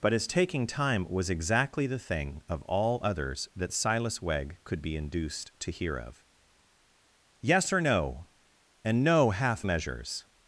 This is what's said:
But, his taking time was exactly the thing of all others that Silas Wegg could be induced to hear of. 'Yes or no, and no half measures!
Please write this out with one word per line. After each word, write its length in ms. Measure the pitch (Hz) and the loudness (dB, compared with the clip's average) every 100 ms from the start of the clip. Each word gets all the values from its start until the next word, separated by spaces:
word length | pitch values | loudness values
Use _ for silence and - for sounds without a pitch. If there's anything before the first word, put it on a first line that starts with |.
But, 120 | 107 | 2
his 120 | 113 | 2
taking 400 | - 175 180 143 | 2 0 2 0
time 400 | 117 - 139 110 90 | -2 0 0 2 0
was 220 | 92 92 | -2 0
exactly 560 | 82 82 113 139 - | -2 2 2 2 -2
the 140 | 135 127 | -2 -4
thing 420 | - 82 71 71 - | -2 -2 -2 -8 -6
of 140 | 78 | -6
all 360 | - 95 113 120 | -2 0 2 0
others 440 | 101 87 67 67 - | -2 -2 -4 -6 -10
that 160 | - 90 | -4 -4
Silas 500 | - 110 113 117 - | 0 0 2 0 -4
Wegg 360 | 87 76 69 85 | -2 0 -2 -10
could 180 | - 82 | -6 -4
be 160 | 78 78 | -2 -4
induced 540 | 73 85 78 - - _ | -2 -2 -4 -6 -14 _
to 120 | - | -10
hear 240 | 82 87 65 | -6 -4 -4
of. 260 | 58 - _ _ _ _ _ _ _ _ _ _ _ _ | -8 -18 _ _ _ _ _ _ _ _ _ _ _ _
'Yes 320 | 117 185 185 | 2 4 4
or 80 | 190 | 2
no, 460 | 156 104 71 64 87 _ _ _ _ _ | 4 4 2 -6 -16 _ _ _ _ _
and 200 | 110 117 | 0 4
no 260 | 147 165 123 | 6 6 6
half 340 | 95 131 110 | 4 0 0
measures! 640 | 98 85 76 60 55 - - _ | 0 0 -2 -8 -8 -10 -12 _